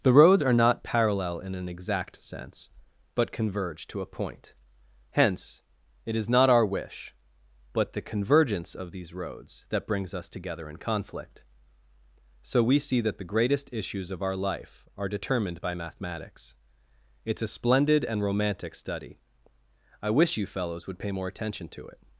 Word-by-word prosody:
The 130 - +7
roads 160 +6 +10
are 130 -3 +4
not 120 0 +5
parallel 100 -7 +1
in 95 +1 -7
an 90 -1 -6
exact 90 +1 -4
sense - - -10 0.5
but - - +2
converge 95 -7 -3
to - - -6
a - - -4
point. - - -8 0.6
Hence, - - +2 0.4
it 115 0 -3
is 110 0 -1
not 130 +1 +7
our 120 -2 +8
wish, 100 -2 -5 0.6
but - - 0
the - - -6
convergence 105 - +3
of 90 -2 -8
these 90 -3 -11
roads 90 -1 -9
that - - -2
brings 100 -2 -2
us 90 -1 -6
together 85 -5 -8
in 75 - -11
conflict. 105 +3 -5 1.0
So - - +2
we 125 +5 +5
see 140 -4 +1
that 110 -3 -1
the 95 -2 -10
greatest 125 +6 +2
issues 100 -5 -5
of 95 - -6
our 95 0 -1
life 95 +1 -5
are 100 0 -2
determined 100 -3 -2
by 90 - -2
mathematics. 85 -7 -9 0.7
It's - - -3
a - - 0
splendid 140 +5 +4
and 110 -2 -1
romantic 100 -1 -1
study. - - -8 0.8
I 105 - -1
wish 155 +10 +5
you 105 - -1
fellows 90 -3 -5
would 95 -2 -9
pay 100 -1 -4
more 95 -1 -3
attention 105 +1 -6
to - - -12
it." - - -20
100 Hz, 170 wpm, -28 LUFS, 90-115 Hz, 1.0 s, roads